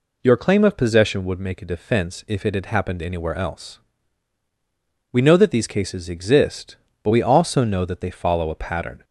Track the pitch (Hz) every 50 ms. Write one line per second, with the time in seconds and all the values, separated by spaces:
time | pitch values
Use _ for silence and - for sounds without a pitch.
0 | _ _ _ _ _ 123 123 - - - 190 208 214 202 - - 135 113 107 110
1 | 107 - - 101 92 92 95 90 95 92 92 - - 87 87 - - - 127 107
2 | 87 87 - - - - 110 98 - 110 98 98 87 - 113 101 92 - 92 90
3 | 87 87 90 87 82 82 78 85 95 80 - _ - - - _ _ _ _ _
4 | _ _ _ _ _ _ _ _ _ _ _ _ _ _ _ _ _ _ _ _
5 | _ _ - 123 127 151 170 180 214 180 - 117 - - - 107 95 - - 92
6 | 85 82 87 85 90 98 135 147 104 - - - - - - _ _ _ _ _
7 | _ 107 110 120 90 107 131 160 175 - - 147 123 110 98 92 90 87 90 -
8 | - 92 - - - 87 87 85 82 80 78 _ - - 85 85 - - - -
9 | _ _